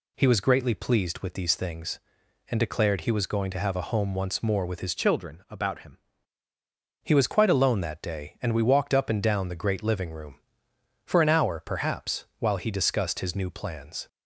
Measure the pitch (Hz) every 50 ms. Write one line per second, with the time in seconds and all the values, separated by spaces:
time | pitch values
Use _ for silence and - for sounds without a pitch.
0 | _ _ _ - 139 131 120 104 - 135 127 135 120 127 107 _ - - 123 107
1 | 95 85 - - - 92 _ - 90 82 - - 92 87 82 82 82 - - -
2 | _ _ _ _ _ _ _ _ _ _ 120 107 117 - - - 110 104 101 92
3 | - 120 110 107 98 - - 101 98 95 92 87 98 101 90 92 85 - - 110
4 | 101 98 95 92 95 92 - - - 110 107 101 90 87 90 - - 90 - -
5 | - 214 175 110 90 78 76 85 - _ 110 98 101 98 95 - - 78 69 _
6 | _ _ _ _ _ _ _ _ _ _ _ _ _ _ _ _ _ _ _ _
7 | _ - 156 143 131 - - - 214 196 160 127 135 131 117 101 87 80 73 -
8 | - 87 80 76 73 76 - _ - 117 113 117 110 117 135 143 139 - - 135
9 | 131 - 113 104 98 110 104 101 95 90 87 82 - 101 98 92 107 110 110 92
10 | 92 80 80 80 78 71 69 _ _ _ _ _ _ _ _ _ _ _ _ _
11 | _ - - 175 160 151 160 165 135 98 82 80 _ - 98 87 - 156 120 73
12 | _ - - - - _ _ _ 120 107 101 92 - 117 95 98 - - - 107
13 | 95 85 - - - 90 82 98 95 90 - - - 92 82 73 71 78 - -
14 | - _ _ _ _